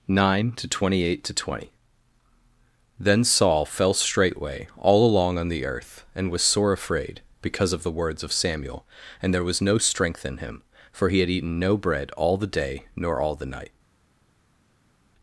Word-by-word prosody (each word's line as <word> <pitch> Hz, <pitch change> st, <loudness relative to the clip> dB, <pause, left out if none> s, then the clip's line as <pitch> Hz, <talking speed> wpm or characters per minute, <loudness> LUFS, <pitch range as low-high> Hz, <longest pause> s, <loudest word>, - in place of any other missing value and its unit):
Nine 95 Hz, +4 st, +3 dB
to -, -, -7 dB
twenty 95 Hz, -1 st, +1 dB
eight 90 Hz, 0 st, -1 dB
to -, -, -4 dB
twenty -, -, -5 dB, 1.3 s
Then 100 Hz, +4 st, +4 dB
Saul 80 Hz, -10 st, +5 dB
fell -, -, +1 dB
straightway -, -, 0 dB
all 100 Hz, +4 st, +6 dB
along 90 Hz, -6 st, +3 dB
on 85 Hz, 0 st, -3 dB
the 85 Hz, -2 st, -4 dB
earth, -, -, -9 dB
and 95 Hz, -1 st, -3 dB
was 85 Hz, 0 st, -2 dB
sore 105 Hz, -1 st, +4 dB
afraid, 95 Hz, -, -5 dB, 0.2 s
because 95 Hz, -3 st, -1 dB
of 90 Hz, -3 st, -4 dB
the 90 Hz, -, -3 dB
words 80 Hz, -1 st, -4 dB
of -, -, -4 dB
Samuel: 80 Hz, -6 st, -2 dB, 0.4 s
and 95 Hz, -, 0 dB
there 90 Hz, -1 st, 0 dB
was 90 Hz, +1 st, -1 dB
no 100 Hz, +2 st, +3 dB
strength 95 Hz, -6 st, +1 dB
in -, -, -7 dB
him; -, -, -12 dB, 0.3 s
for 95 Hz, -, 0 dB
he 95 Hz, 0 st, +2 dB
had 90 Hz, -1 st, +2 dB
eaten 85 Hz, -2 st, -3 dB
no 95 Hz, +4 st, +2 dB
bread 85 Hz, -9 st, -3 dB
all 85 Hz, +3 st, +2 dB
the 105 Hz, +2 st, -4 dB
day, 95 Hz, -, -5 dB
nor -, -, -3 dB
all 75 Hz, -1 st, -1 dB
the 70 Hz, -, -11 dB
night. 65 Hz, -1 st, -12 dB
90 Hz, 175 wpm, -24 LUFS, 85-100 Hz, 1.3 s, all